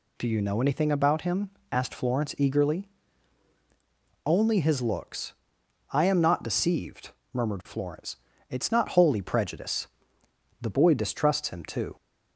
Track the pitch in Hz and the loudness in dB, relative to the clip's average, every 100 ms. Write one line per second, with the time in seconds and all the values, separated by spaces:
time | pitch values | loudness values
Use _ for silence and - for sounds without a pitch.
0 | _ _ 120 110 101 104 135 139 151 147 | _ _ -2 0 0 2 0 0 0 2
1 | 143 156 180 185 202 _ _ 123 131 - | 2 2 0 -2 -4 _ _ -4 -4 -4
2 | 127 131 151 - 139 143 143 165 202 _ | -2 0 -2 0 2 2 2 0 -6 _
3 | _ _ _ _ _ _ _ _ _ _ | _ _ _ _ _ _ _ _ _ _
4 | _ _ - 180 220 220 147 135 120 90 | _ _ 0 2 4 2 2 2 0 -2
5 | - - - _ _ _ _ _ _ 139 | -6 -12 -12 _ _ _ _ _ _ 0
6 | 185 185 165 175 - - 170 165 87 - | 2 4 2 0 -2 -2 0 -2 -4 -12
7 | - _ _ 123 113 98 - 117 90 82 | -20 _ _ -4 -2 -4 -6 -8 -8 -8
8 | - - _ _ _ 131 - 233 - - | -14 -16 _ _ _ -8 -2 0 2 4
9 | 170 107 92 120 101 78 80 - - _ | 6 4 0 -2 -2 -6 -8 -8 -10 _
10 | _ _ _ _ _ _ 113 135 175 135 | _ _ _ _ _ _ -4 4 4 4
11 | 107 - 151 147 - 90 78 131 87 - | -2 0 0 0 -6 -10 -8 -6 -6 -8
12 | _ _ _ | _ _ _